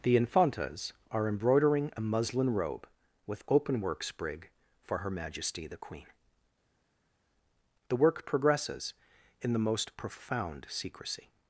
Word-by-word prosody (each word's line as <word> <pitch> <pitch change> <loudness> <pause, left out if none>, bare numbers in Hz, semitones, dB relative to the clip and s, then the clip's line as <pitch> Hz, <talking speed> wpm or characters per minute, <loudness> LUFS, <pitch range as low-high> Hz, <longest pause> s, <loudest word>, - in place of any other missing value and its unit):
The 125 0 +7
Infantas 120 +5 +2 0.2
are 110 -1 0
embroidering 145 +8 +4
a 110 - -6
muslin 115 +4 +1
robe 105 - -3 0.4
with 105 0 -7
open 135 -4 +3
work 95 - -3
sprig - - -6 0.3
for - - -3
her 100 0 -5
Majesty 80 -5 -5
the - - -12
Queen; - - -14 1.8
the 125 - +1
work 155 +5 +4
progresses 150 +1 +1 0.5
in 120 -2 0
the 115 - +2
most 110 -1 0
profound - - -6
secrecy. - - -6
120 Hz, 125 wpm, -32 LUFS, 110-145 Hz, 1.8 s, The